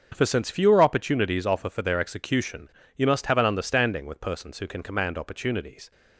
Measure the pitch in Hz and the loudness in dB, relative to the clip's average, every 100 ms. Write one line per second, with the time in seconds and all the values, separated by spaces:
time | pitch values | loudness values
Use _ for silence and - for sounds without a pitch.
0 | _ - 135 127 110 - 196 208 151 123 | _ -2 2 2 -2 2 6 8 6 4
1 | - 139 95 90 95 95 95 - 92 87 | -2 0 2 0 0 -2 -2 -4 0 0
2 | 85 98 - 131 - - 73 _ _ - | -2 -6 0 0 0 -10 -18 _ _ 0
3 | 131 139 - 127 113 98 - 131 120 95 | 2 2 2 4 4 2 0 0 0 -2
4 | 71 76 95 85 - - 92 92 85 98 | -8 -8 -6 -6 -8 -10 -8 -8 -6 -4
5 | 92 82 78 - 127 113 - - - _ | -2 -4 -10 -6 -4 -4 -6 -18 -20 _
6 | _ | _